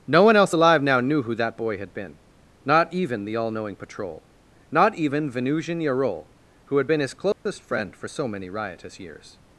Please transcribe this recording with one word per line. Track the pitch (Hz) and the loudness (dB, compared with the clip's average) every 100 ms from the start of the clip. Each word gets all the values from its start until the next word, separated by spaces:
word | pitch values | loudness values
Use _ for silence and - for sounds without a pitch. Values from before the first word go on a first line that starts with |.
| - | 4
No | 156 | 6
one | 208 | 8
else | 214 190 | 8 4
alive | 160 165 160 | 6 6 6
now | 139 131 | 4 2
knew | 123 151 | 2 0
who | 117 | -2
that | 113 113 110 | -2 -4 -4
boy | 113 98 | -6 -6
had | 95 | -8
been. | 117 90 69 _ _ _ _ | -12 -14 -16 _ _ _ _
Not | 135 156 170 | 2 2 2
even | 180 175 120 | -2 -4 -4
the | 101 | -4
all | 113 113 | -4 -4
knowing | 110 107 | -4 -8
Patrol. | 92 104 - 98 76 _ _ _ _ _ | -10 -14 -10 -10 -10 _ _ _ _ _
Not | 151 208 | 2 2
even | 214 151 143 151 | 2 -2 -2 -4
Venusian | 123 123 160 156 170 | -4 -2 -4 -4 -4
Yarol, | 156 127 131 82 - _ _ _ | -2 -2 -2 -4 -12 _ _ _
who | _ 139 | _ -2
had | |
been | 131 156 | 0 0
his | 135 | -2
closest | - 190 - 208 - | -4 -4 -2 -6 -10
friend | _ 117 95 | _ -6 -6
for | - 107 | -10 -12
so | - 131 | -6 -6
many | 101 92 | -6 -8
riotous | 104 104 85 92 - | -8 -8 -10 -18 -16
years. | 90 73 - _ _ | -18 -18 -20 _ _